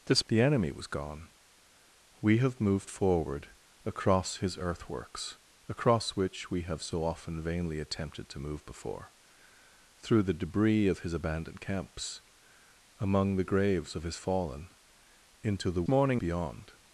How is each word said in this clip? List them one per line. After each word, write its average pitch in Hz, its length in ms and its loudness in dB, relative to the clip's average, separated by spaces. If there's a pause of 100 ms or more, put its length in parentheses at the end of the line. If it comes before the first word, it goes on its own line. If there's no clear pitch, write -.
This - 200 2
the 110 160 4
enemy 117 320 4
was - 120 -10
gone. 76 460 -8 (880)
We 110 200 6
have 127 200 0
moved 98 300 2
forward 80 600 0 (340)
across 95 520 0
his 95 200 -4
earthworks, - 800 -8 (320)
across - 480 2
which - 340 -2
we 90 120 -2
have 82 200 -6
so 85 180 -4
often 80 400 -4
vainly 82 380 -2
attempted 73 480 -8
to - 120 -14
move 76 260 -8
before, - 480 -12 (840)
through 110 260 4
the 92 100 2
debris 101 560 4
of 85 100 2
his 85 140 -4
abandoned 80 480 -4
camps, - 600 -8 (760)
among 98 380 4
the 92 80 2
graves 95 500 2
of 82 80 -6
his 82 160 -6
fallen, 87 540 -4 (720)
into 101 260 -2
the 87 180 0
morning 135 340 2
beyond. 85 560 -4 (220)